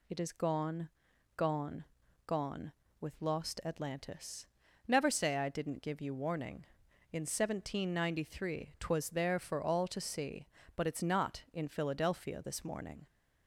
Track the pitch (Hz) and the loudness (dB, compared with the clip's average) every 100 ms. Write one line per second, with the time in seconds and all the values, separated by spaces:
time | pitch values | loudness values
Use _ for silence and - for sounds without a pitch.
0 | _ 170 170 - 170 156 156 165 165 _ | _ -2 -2 2 2 4 2 -2 -6 _
1 | _ _ _ - 160 151 147 - 156 _ | _ _ _ 2 4 4 -2 -6 -12 _
2 | - _ - 160 143 - 156 _ _ _ | -20 _ -2 0 0 -4 -8 _ _ _
3 | 156 - 156 156 160 - 165 - 151 135 | -8 -2 0 0 -2 -4 -6 -4 -6 -6
4 | - - - - - _ _ _ - 254 | -8 -10 -10 -12 -14 _ _ _ 4 6
5 | 285 - 156 139 139 151 147 135 151 147 | 6 4 2 4 2 0 -2 -4 -4 -4
6 | 139 131 147 165 120 - - - - - | -4 -2 -2 -2 -4 -8 -16 -20 -20 -20
7 | _ 165 151 - 214 214 - 202 185 175 | _ -4 -2 2 2 2 -2 0 2 2
8 | 170 160 151 - 185 151 - - - 165 | 2 2 -2 -4 -4 -4 -6 -10 2 2
9 | - 170 175 180 - 151 156 170 180 196 | 2 2 2 2 0 0 2 2 2 -2
10 | - - 139 - - - - - 160 - | -4 -4 -4 -6 -12 -20 -10 0 0 2
11 | 170 190 151 - - 170 151 - 147 139 | 2 4 2 -4 -10 -4 -4 0 0 2
12 | 165 175 - - - - - - 82 76 | 2 2 -4 -6 -6 -6 -6 -8 -8 -12
13 | - _ _ _ | -16 _ _ _